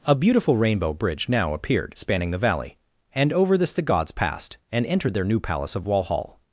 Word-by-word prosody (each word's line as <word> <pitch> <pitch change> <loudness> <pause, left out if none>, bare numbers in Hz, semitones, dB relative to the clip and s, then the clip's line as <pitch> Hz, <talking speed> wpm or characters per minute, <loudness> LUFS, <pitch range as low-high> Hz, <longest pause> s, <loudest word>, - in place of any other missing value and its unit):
A 145 - +6
beautiful 180 - +4
rainbow 105 -8 +1
bridge 75 - -3
now 75 - +1
appeared, 75 - -2
spanning 85 -2 -1
the 90 - -3
valley, - - -1 0.3
and 140 +3 +2
over 190 +2 +4
this 180 -4 +3
the 180 - -2
gods 80 - 0
passed, - - -1
and 120 +1 0
entered 180 - -1
their 95 -3 -1
new 110 +2 +1
palace 75 -6 -2
of 95 0 -6
Walhall. 100 -3 -2
110 Hz, 200 wpm, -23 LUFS, -, 0.3 s, A